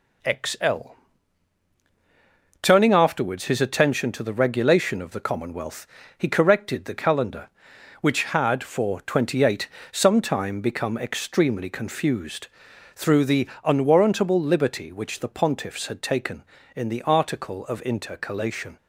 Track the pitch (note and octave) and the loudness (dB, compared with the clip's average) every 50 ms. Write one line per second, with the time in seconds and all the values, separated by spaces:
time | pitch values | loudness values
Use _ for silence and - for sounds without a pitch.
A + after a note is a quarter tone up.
0 | _ _ _ _ _ C3+ B2+ _ - - - - - D3+ G#2+ D#2+ - - - _ | _ _ _ _ _ -4 -4 _ -6 -10 -6 -2 0 0 0 -2 -8 -16 -20 _
1 | _ _ _ _ _ _ _ _ _ _ _ _ _ _ _ _ _ _ _ _ | _ _ _ _ _ _ _ _ _ _ _ _ _ _ _ _ _ _ _ _
2 | _ _ _ _ _ _ _ _ _ _ _ _ - - F#3 G3 G#3+ A3+ G#3 F3 | _ _ _ _ _ _ _ _ _ _ _ _ 4 6 6 6 6 6 6 6
3 | E3+ D#3+ - - A#2 F2+ F#2 F2+ - - C3+ B2 C#3 B2+ - - D#3 D3 C3 - | 4 4 2 -2 -4 -4 -6 -8 -4 -4 0 0 0 -2 2 2 2 4 4 0
4 | - B2 G#2+ - A#2 A2 G#2 A2+ C3 B2+ A#2 A#2+ A2+ C3+ E3+ F3+ - - - F#2 | -4 -4 -6 -6 -8 -6 0 0 0 0 2 0 4 4 4 4 2 -2 -6 -6
5 | F2+ D#2+ - A2 _ - - E2 E2 F2 E2 F2 D#2+ D#2+ - - - _ - - | -8 -8 -10 -8 _ -4 -6 -6 -6 -8 -8 -8 -10 -10 -12 -14 -20 _ -20 -20
6 | - - _ _ - B2+ - - D#3+ F3 G#3 G3+ - - C3 G2+ F#2 - G#2 - | -20 -20 _ _ -4 0 2 4 6 6 4 4 2 -8 -8 -8 -8 -10 -10 -2
7 | - E3 D#3 C#3+ B2+ G2 - - - _ _ _ _ - - - - - - - | 0 0 2 2 0 -4 -6 -12 -16 _ _ _ _ -20 -20 -20 -20 -20 -14 -2
8 | - D3+ C3 - - - - D#3+ C3 A2+ B2+ C3 - - - - A2+ G2+ F#2+ F2 | -2 0 0 0 -4 0 0 0 2 2 0 -2 -4 -8 -6 -4 -2 -2 -4 -6
9 | _ - - C#3+ A#2 - - C3 C#3 A#2+ G#2 - - - - - - - - - | _ -2 0 0 0 0 2 2 2 2 2 0 -8 -12 -12 -20 -20 -12 -4 4
10 | - F#3+ G#3 A#3 - - D3 G2+ G2 G2 G2+ G2+ G2+ A#2+ - - B2 A2 A2 A2+ | 4 6 6 4 2 0 -2 -2 -2 -4 -6 -2 -4 -4 -2 -2 -4 -4 -4 -6
11 | B2 - - - - - - - E3 C3+ A2 F#2 F2+ F#2 - - A#2+ G2+ - - | -6 -6 -6 -8 -8 -2 2 2 2 2 2 -2 -6 -8 -8 -8 -10 -10 -8 -2
12 | - D3+ B2+ G2+ E2 D2+ - - - - _ _ - - - - - - _ - | -2 0 -2 -2 -6 -12 -12 -14 -16 -16 _ _ -20 -20 -20 -20 -20 -20 _ -4
13 | - E3 D3+ D3 C#3+ C3 C#3+ C#3 C3 - - - - D#3 C#3+ C#3 C3+ C#3 D#3 F3 | 2 4 4 4 6 4 2 0 0 -4 -8 -4 0 2 2 2 4 6 6 6
14 | G3+ A3 F#3+ - G3+ F3 F#3 F#3 D3+ C#3+ F3 D#3 D3 B2 - - F2+ D#2+ F2 G2 | 6 6 4 2 0 2 2 0 2 2 2 2 2 0 -2 -6 -12 -12 -8 -10
15 | A2 - - - - - _ - E3+ D#3+ C3+ - - F2 - - - - A2+ - | -8 -8 -6 -8 -8 -10 _ 0 0 0 0 -2 -6 -12 -10 -10 -8 -8 -8 -10
16 | - - C#3 B2+ - - - - _ _ - - _ _ _ - A#2+ A2 A2+ A#2+ | -4 -2 -2 -2 -2 -6 -12 -12 _ _ -20 -20 _ _ _ -8 -6 -4 -4 -4
17 | - D#3 D#3 D#3+ D3+ - C3 - - - F#2+ F#2+ - - B2 A2 - B2+ A#2 G#2+ | 0 2 2 2 2 0 -6 -10 -8 -10 -10 -10 -6 -8 -8 -6 -4 -4 -4 -4
18 | - - F#2 - - - G2+ G2+ A2 A2+ - - - G2 E2+ _ _ | -6 -10 -12 -12 -10 -8 -6 -4 -4 -4 -6 -8 -12 -12 -16 _ _